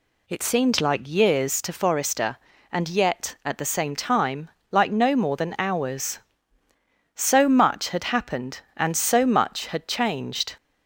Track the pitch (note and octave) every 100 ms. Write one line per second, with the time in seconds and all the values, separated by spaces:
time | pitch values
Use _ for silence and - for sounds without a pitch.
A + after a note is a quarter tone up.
0 | _ _ _ F3+ - A#3 B3+ A#3 D3+ C3+
1 | C3 E3+ G#3+ C#3+ C3+ - - D#3+ F#3+ D#3
2 | C#3+ - A2+ C3 _ _ _ F3 E3 F#3
3 | F#3 - - - - C#3 C#3+ - D3+ C#3+
4 | - B3 C#3 C#3 D#3+ _ _ F#3+ G3+ G#3
5 | B3 C#4 E3 C#3 E3 - F#3+ F3+ C3 C3+
6 | - - _ _ _ _ _ _ _ _
7 | _ - - C4 C#4+ C4 F3+ - - F3
8 | - F3+ - B2+ B2+ - _ - D#3+ E3
9 | - A#3+ C4 G3 - - - D#3+ - -
10 | A#3 C#3+ B2 B2 - - _ _